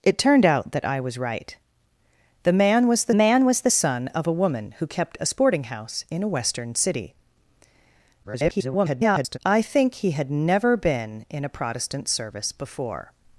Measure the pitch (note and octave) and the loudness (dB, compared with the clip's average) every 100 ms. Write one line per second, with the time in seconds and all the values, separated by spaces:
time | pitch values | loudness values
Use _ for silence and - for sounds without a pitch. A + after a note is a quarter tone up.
0 | - F#3+ C#4 C#4+ F#3+ C#3 - D3+ F#2+ C3+ | 2 2 4 6 6 4 0 -4 -2 -4
1 | B2+ A#2+ B2 A2+ - - _ _ _ _ | -4 -6 -6 -6 -10 -20 _ _ _ _
2 | _ _ _ _ F3 F#3 G3+ A3+ B3 A#3 | _ _ _ _ 2 4 4 4 4 2
3 | - G#3 G#3+ B3+ B3+ B3 B3 - D3+ B2 | 2 4 6 6 4 2 0 2 0 -2
4 | C3 E3 E3 E3 F#3+ B2 G2+ - D#3 - | -4 -4 -2 0 0 -2 -8 -8 -6 -4
5 | E3+ - - - C4+ E3+ A#2 A2+ A2 - | -6 -4 -6 2 2 2 -4 -10 -10 -12
6 | - E3 G#3 D3+ A2 - A#2 A#2 F#3+ C3 | -8 -6 -2 -2 -4 -6 -6 -2 -2 -4
7 | F#2 _ _ _ _ _ _ _ _ _ | -8 _ _ _ _ _ _ _ _ _
8 | _ _ - A2+ E3 G#3 C3 F#3 F3 B2+ | _ _ -12 -2 0 0 -2 0 0 2
9 | A3 F#3 C3 - F3+ G#3+ G#3+ C#4+ C4 - | 2 2 -2 -4 0 0 2 0 0 0
10 | G3 C#3+ C3+ D3 D#3+ G3 A#3+ A#3+ F3 B2+ | -2 -2 -2 0 2 2 2 2 0 -2
11 | A2 G#2+ - D3 C#3 - A#2+ A#2+ - C3+ | -6 -12 -12 -8 -8 -6 -6 -6 -8 -8
12 | - - G#2+ G2+ - - C#3 - B2 D#2+ | -4 -6 -6 -8 -10 -8 -12 -8 -6 -8
13 | G1+ _ _ | -12 _ _